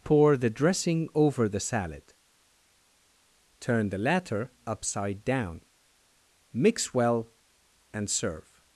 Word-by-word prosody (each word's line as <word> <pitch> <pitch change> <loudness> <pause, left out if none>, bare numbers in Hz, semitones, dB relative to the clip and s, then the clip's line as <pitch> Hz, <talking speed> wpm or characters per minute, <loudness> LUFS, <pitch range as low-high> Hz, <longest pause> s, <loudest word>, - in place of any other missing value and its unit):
Pour 150 -1 +7
the 125 -3 +1
dressing 165 - +1
over 145 -6 +4
the 100 -1 -4
salad, 85 - -5 1.5
turn 110 -4 0
the 95 - -5
latter 125 - -1
upside 100 -2 -4
down, 120 -11 -2 0.9
mix 225 +2 +2
well 120 -2 +2 0.6
and 105 -2 -5
serve. - - -3
120 Hz, 105 wpm, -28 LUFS, 105-150 Hz, 1.5 s, Pour